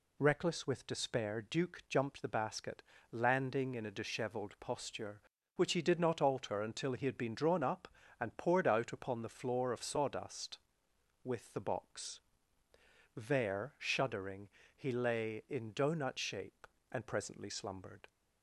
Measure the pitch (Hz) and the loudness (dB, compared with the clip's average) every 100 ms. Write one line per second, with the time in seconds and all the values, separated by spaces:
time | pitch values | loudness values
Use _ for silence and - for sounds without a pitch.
0 | _ _ 143 143 170 - - 123 - 120 | _ _ 4 4 0 0 -2 -2 -2 -4
1 | - 123 107 110 101 160 175 - _ 147 | 0 0 0 -2 0 0 0 -4 _ 2
2 | 139 - 127 113 110 - - 113 _ - | 2 -4 -2 0 -2 -4 -8 -10 _ -20
3 | _ 117 120 131 131 135 131 120 107 104 | _ 2 4 4 2 0 -2 -2 -6 -6
4 | 107 - 110 110 101 - - 120 - - | -4 -2 -2 -2 -6 -8 -6 -4 -6 -8
5 | 104 104 _ _ _ - 175 175 160 170 | -8 -10 _ _ _ 0 2 4 4 4
6 | 165 165 143 131 - 104 107 - 139 123 | 4 6 4 4 0 0 0 -2 -2 0
7 | 131 107 120 110 156 175 131 180 - - | -2 0 -4 2 4 4 2 0 -8 -20
8 | - - 117 - - 180 147 110 120 - | -20 -6 -6 0 4 4 6 4 2 -6
9 | - 117 113 - 131 123 127 110 - 151 | -4 -2 -4 -4 -2 0 0 -2 -2 0
10 | 135 92 98 - - - _ _ _ _ | 0 -2 -6 -10 -10 -12 _ _ _ _
11 | _ _ 127 120 - - 135 92 - - | _ _ -4 -4 -4 -6 -2 -2 -4 -12
12 | - - _ _ _ _ _ _ - - | -10 -12 _ _ _ _ _ _ -20 -20
13 | _ - 110 139 107 98 131 _ - - | _ -14 0 2 2 0 -4 _ -2 0
14 | 135 113 95 98 101 - - _ 139 120 | 0 -2 -4 -8 -12 -18 -20 _ -2 2
15 | 123 117 110 110 _ 131 110 104 143 165 | 2 2 -2 -6 _ -6 -4 0 0 2
16 | 131 - - 107 98 _ - _ _ 131 | -2 -2 -4 -4 -8 _ -20 _ _ -6
17 | - 107 98 - 101 - 104 95 98 98 | -2 -2 -2 -10 -8 -6 -6 -8 -12 -16
18 | - _ _ _ | -20 _ _ _